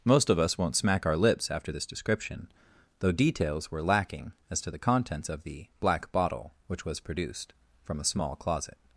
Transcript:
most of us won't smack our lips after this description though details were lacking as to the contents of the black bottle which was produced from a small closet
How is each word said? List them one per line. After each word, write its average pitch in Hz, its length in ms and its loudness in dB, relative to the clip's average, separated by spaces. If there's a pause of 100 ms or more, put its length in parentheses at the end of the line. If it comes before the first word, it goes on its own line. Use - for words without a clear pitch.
most 131 260 6
of 87 100 4
us 82 180 2
won't 85 180 -2
smack 95 300 2
our 78 100 4
lips 95 360 2
after 78 200 -6
this 76 160 -6
description - 640 -4 (520)
though 92 100 4
details 87 600 0
were 78 120 -4
lacking 92 480 0 (180)
as - 120 -4
to 82 100 -8
the 80 80 -10
contents 120 500 0
of 76 140 -6
the 73 280 -12 (100)
black 87 320 2
bottle 82 420 0 (140)
which - 180 -4
was 78 140 -4
produced 78 540 -6 (300)
from 76 160 -6
a 71 40 -8
small 76 320 -2
closet - 420 -4 (180)